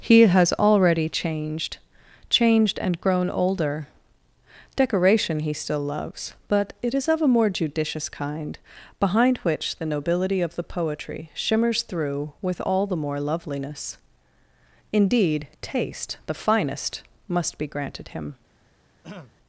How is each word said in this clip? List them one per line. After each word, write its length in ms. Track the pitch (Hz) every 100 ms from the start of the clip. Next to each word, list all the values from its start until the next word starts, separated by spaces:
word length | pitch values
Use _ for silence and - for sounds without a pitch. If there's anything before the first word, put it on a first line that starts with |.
He 180 | - 226
has 300 | 220 185 175
already 540 | - 208 208 185 165 160
changed 680 | - 165 156 156 156 - - _ _ - - -
changed 480 | - 233 226 214 -
and 200 | 185 170
grown 300 | 190 185 180
older; 600 | 185 185 190 151 147 147 _ _ _ _ _ _ - -
decoration 680 | - 262 190 185 214 - 156
he 120 | 151
still 280 | 151 - 151
loves, 520 | 143 147 160 - - - _
but 260 | 208 202 -
it 140 | 240
is 120 | 269 262
of 140 | 320
a 60 | 302
more 240 | 233 220
judicious 580 | 180 156 156 151 151 -
kind, 480 | - 143 151 151 160 _ - - _
behind 380 | 190 208 254 247
which 340 | 175 156 - -
the 80 |
nobility 560 | 156 147 147 175 185 190
of 140 | 170
the 80 | -
poetry 640 | 165 - 160 151 - - 160
shimmers 480 | - - 220 233 220
through 480 | - 170 143 143 147 -
with 180 | 185 180
all 260 | - 190 202
the 100 | 170
more 220 | 147 143
loveliness: 760 | 147 170 170 143 139 147 - - _ _ _ _ _ _ _ _ _
indeed, 560 | 214 202 240 175 151 151 _
taste, 560 | - 262 - - - -
the 80 | -
finest, 720 | - - 220 143 - - - - _ -
must 320 | 175 165 -
be 80 | 147
granted 400 | 147 143 - 156
him." 300 | 165 151 135 _ _ _ _ _ _ 156 196 127 _